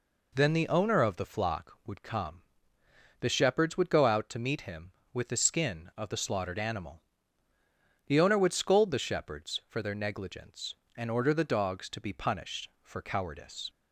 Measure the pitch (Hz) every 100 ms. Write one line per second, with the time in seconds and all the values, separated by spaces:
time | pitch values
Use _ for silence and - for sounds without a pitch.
0 | _ _ _ 131 147 160 160 160 208 202
1 | 113 92 98 - 90 78 - - - 101
2 | - 113 82 85 _ _ _ _ _ _
3 | _ _ 123 - 135 143 160 - 180 160
4 | 131 107 - 117 123 147 - 82 92 _
5 | _ 123 120 120 - 165 151 82 87 -
6 | 107 110 - 98 90 90 107 110 78 82
7 | _ _ _ _ _ _ _ _ _ _
8 | _ 143 185 214 185 - - 196 214 131
9 | - 82 - 76 - - _ 113 104 104
10 | 104 104 95 - 101 - - - _ -
11 | 117 117 131 156 151 117 98 92 - -
12 | 104 - 131 98 - - - _ _ 92
13 | - 101 90 73 - - - _ _